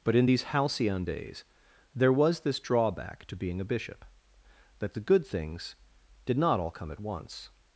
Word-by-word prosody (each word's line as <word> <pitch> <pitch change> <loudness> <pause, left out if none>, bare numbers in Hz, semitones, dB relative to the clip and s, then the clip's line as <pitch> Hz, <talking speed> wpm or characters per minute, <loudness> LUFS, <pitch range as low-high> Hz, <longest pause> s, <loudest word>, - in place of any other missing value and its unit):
But 115 - +2
in 125 +1 +7
these 125 0 +4
halcyon 120 -11 0
days, 90 - -8 0.5
there 130 +1 +6
was 160 +4 +4
this 140 -4 -1
drawback 115 -6 -1
to - - -11
being 90 0 -5
a 95 - -5
bishop, 115 +2 -5 0.7
that - - -5
the - - -6
good 190 - +4
things 85 -3 -7 0.5
did 125 0 0
not 165 - +4
all 85 -1 -4
come 80 -2 -11
at 70 - -12
once. 105 -5 -9
115 Hz, 180 wpm, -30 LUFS, 95-130 Hz, 0.7 s, in